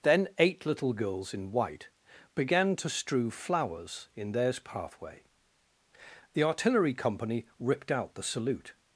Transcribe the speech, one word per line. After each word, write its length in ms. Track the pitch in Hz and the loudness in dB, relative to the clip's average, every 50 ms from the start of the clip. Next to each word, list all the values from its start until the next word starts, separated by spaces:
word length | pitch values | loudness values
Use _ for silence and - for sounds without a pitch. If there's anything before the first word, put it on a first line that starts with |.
| - | 8
Then 260 | 151 156 185 196 175 - | 6 6 6 4 0 4
eight 280 | - 165 185 170 - - | 4 4 4 4 0 -2
Little 280 | 151 147 - 143 131 117 | -2 -2 0 0 -2 0
Girls 400 | 104 110 98 95 95 95 - - | 0 -2 -2 -2 -4 -6 -6 -6
in 180 | 101 95 95 | -6 -6 -2
White 380 | 104 123 113 80 76 - - - _ _ _ _ - - - _ _ | 0 0 0 0 -4 -14 -16 -20 _ _ _ _ -20 -20 -20 _ _
began 420 | - 135 131 170 180 190 196 190 | -4 0 2 2 4 4 2 0
to 120 | - - 151 | -2 -4 -6
strew 400 | - - - - 143 127 117 113 | -6 -6 -4 0 0 0 0 0
Flowers 800 | - - - - 175 170 143 98 82 82 85 - - - - _ _ | -4 -6 -4 -2 0 0 0 -2 -4 -10 -10 -12 -12 -14 -14 _ _
in 160 | 113 104 104 | -10 -8 -4
theirs 280 | 101 120 123 127 127 - | 0 0 0 0 0 -2
Pathway. 640 | _ - - 101 85 - - - 80 78 - - _ _ _ _ _ _ _ _ _ _ _ _ _ _ _ - - - - - - _ _ | _ -8 -8 -8 -8 -8 -12 -14 -14 -14 -14 -18 _ _ _ _ _ _ _ _ _ _ _ _ _ _ _ -20 -20 -20 -20 -20 -20 _ _
The 100 | 160 151 | 2 2
Artillery 500 | 156 160 - - 240 262 226 180 147 127 | 2 2 2 2 4 4 6 4 4 0
company 520 | - - 120 104 92 117 110 117 120 - _ _ _ | 2 0 0 0 0 -4 -2 -2 -4 -4 _ _ _
ripped 320 | 120 120 139 - - - | 0 0 0 0 0 -2
out 240 | 143 127 98 - _ | 0 0 0 -4 _
the 80 | - - | -8 -8
Salute. 500 | - - 123 113 135 123 - - - - _ _ _ _ | -4 -4 -2 -2 -2 -2 -4 -6 -16 -20 _ _ _ _